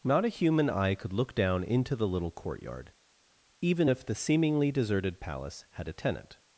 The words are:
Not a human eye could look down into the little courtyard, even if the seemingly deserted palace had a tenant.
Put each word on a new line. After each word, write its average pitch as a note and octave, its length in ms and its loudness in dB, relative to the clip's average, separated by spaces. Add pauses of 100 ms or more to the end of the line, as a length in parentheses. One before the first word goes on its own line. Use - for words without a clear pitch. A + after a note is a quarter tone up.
Not D#3+ 220 2
a A#3+ 40 0
human D#3+ 400 2
eye F#2+ 260 2
could F2 180 -8
look A#2 220 -2
down F#2 280 2
into B2+ 320 0
the A2+ 120 0
little F2 240 0
courtyard, B1+ 640 -10 (680)
even F3 280 2
if B2+ 180 0
the A2 100 -2
seemingly D3+ 560 2
deserted G2+ 480 0
palace C#2+ 520 -8
had D#2 160 -8
a D#2 60 -8
tenant. - 460 -6 (180)